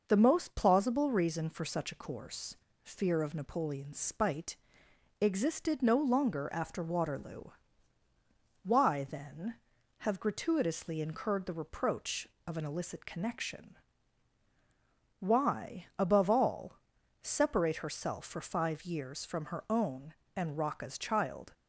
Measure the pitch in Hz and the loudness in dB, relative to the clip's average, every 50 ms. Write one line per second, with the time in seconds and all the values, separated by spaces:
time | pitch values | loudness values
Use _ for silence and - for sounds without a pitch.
0 | _ _ 220 202 220 247 320 349 - - _ - - 202 180 196 196 254 233 277 | _ _ 8 8 10 8 8 6 2 -4 _ 4 6 8 8 8 6 2 0 2
1 | 294 285 247 196 170 170 156 165 160 160 - - 160 - - 165 139 - - _ | 2 2 4 2 2 2 0 -2 -4 -4 -4 -6 -8 -4 -4 -4 -4 -4 -10 _
2 | - - 135 104 - - - - - - - _ _ _ _ _ _ - - - | -8 -8 -8 -8 -8 -10 -12 -10 -10 -12 -14 _ _ _ _ _ _ -20 -6 -2
3 | 208 180 170 160 156 147 165 156 139 - - 175 160 151 143 139 139 143 147 - | 0 2 2 2 0 0 -2 -6 -8 -6 -6 -4 -4 -4 -4 -6 -8 -10 -8 -6
4 | - - - _ 220 196 139 147 170 - - _ _ _ _ - - _ _ _ | -8 -8 0 _ 0 0 0 -2 -8 -10 -12 _ _ _ _ -20 -20 _ _ _
5 | _ _ _ _ 208 208 185 190 226 320 - - - 320 311 254 262 226 226 277 | _ _ _ _ 0 2 2 2 0 0 0 -2 -4 -4 -2 2 4 4 4 4
6 | 302 254 240 269 294 233 151 143 143 - - 165 160 - - 190 165 165 170 175 | 4 2 2 2 2 0 0 -2 -6 -4 -4 -4 -4 -4 -6 -6 -4 -2 0 0
7 | 165 156 139 - - - 117 - - - - _ _ _ _ _ _ _ _ _ | 0 0 -2 -6 -8 -10 -12 -12 -14 -16 -20 _ _ _ _ _ _ _ _ _
8 | _ _ _ _ _ _ _ _ _ _ _ _ _ 180 226 262 285 208 147 143 | _ _ _ _ _ _ _ _ _ _ _ _ _ 2 4 6 6 4 2 0
9 | 139 - - 139 139 151 139 151 175 233 226 - _ _ _ _ _ _ _ _ | -4 -6 -6 -10 -10 -12 -12 -8 -8 -8 -8 -10 _ _ _ _ _ _ _ _
10 | - 220 196 - - 214 202 - - - 330 311 214 165 160 - - - 165 156 | -2 -2 -2 0 -2 -4 -4 -2 -2 0 2 2 2 0 -2 -4 -6 -6 -4 -2
11 | 156 160 160 - - 220 202 196 185 - 165 165 156 - - - - 233 151 - | -4 -4 -6 -4 -2 -2 -2 -2 -2 -4 -6 -6 -8 -8 -6 -2 0 0 0 -2
12 | - - - - - - _ _ _ - 160 160 156 147 143 175 175 - - - | -6 -8 -8 -8 -8 -12 _ _ _ -8 -6 -4 -4 -4 -4 -6 -6 -6 -10 -12
13 | - - - 165 180 240 247 - - - - - - - - - _ _ _ _ | -12 -10 -6 -4 -4 -4 -4 -6 -8 -8 -8 -12 -16 -20 -20 -20 _ _ _ _
14 | _ _ _ _ _ _ _ _ _ _ _ _ _ _ _ _ _ _ _ _ | _ _ _ _ _ _ _ _ _ _ _ _ _ _ _ _ _ _ _ _
15 | _ _ _ _ 190 185 220 254 285 247 143 110 90 - - 180 - - _ - | _ _ _ _ 2 4 4 4 4 2 0 0 -6 -10 -12 -14 -14 -12 _ -2
16 | 196 170 208 202 185 175 220 262 233 127 92 - - - - _ _ _ _ _ | 4 6 6 6 6 6 6 4 4 2 0 -4 -10 -12 -14 _ _ _ _ _
17 | _ _ _ _ - - - - 294 294 - 202 170 160 156 - - 151 - - | _ _ _ _ -10 -8 2 2 2 4 4 2 2 2 0 -2 -6 -8 -8 -6
18 | - 170 110 - - - - 175 - - - 180 165 160 156 143 - 175 170 156 | -6 -6 -6 -6 -10 -10 -10 -10 -8 -4 -2 0 0 0 -2 -4 -6 -6 -4 -4
19 | 131 170 156 - - - - 165 156 - 175 156 - - - 233 214 139 131 131 | -4 -6 -8 -12 -10 -6 -6 -6 -4 -4 -8 -8 -4 0 0 0 2 0 -2 -6
20 | 139 156 - _ _ _ _ 196 175 160 143 151 151 151 143 - - 123 - - | -12 -16 -18 _ _ _ _ -4 -2 -2 0 0 -2 -2 -2 -6 -10 -10 -8 -8
21 | - - 226 214 170 131 - 67 - - - _ _ | -4 0 0 0 0 0 -4 -10 -14 -16 -20 _ _